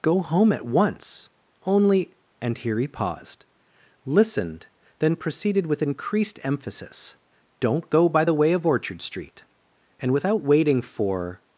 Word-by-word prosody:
"Go 170 +4 +3
home 185 +6 +4
at - - -4
once; 120 - 0 0.3
only" 195 -1 +3 0.3
and 120 -1 -3
here 115 -3 -3
he 130 - 0
paused, 145 - -7 0.6
listened, 135 - +1 0.3
then 155 +1 +2
proceeded 195 +4 -1
with 150 0 -1
increased 210 +9 -2
emphasis, 135 +1 -6 0.4
"don't 160 +2 0
go 165 +3 +6
by 160 -1 +3
the 165 0 +3
way 155 +2 +4
of 180 -1 0
Orchard 95 - 0
Street." - - -9 0.6
And 130 0 0
without 190 +9 +1
waiting 145 -2 +4
for 95 -5 -4
155 Hz, 140 wpm, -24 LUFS, 130-190 Hz, 0.6 s, go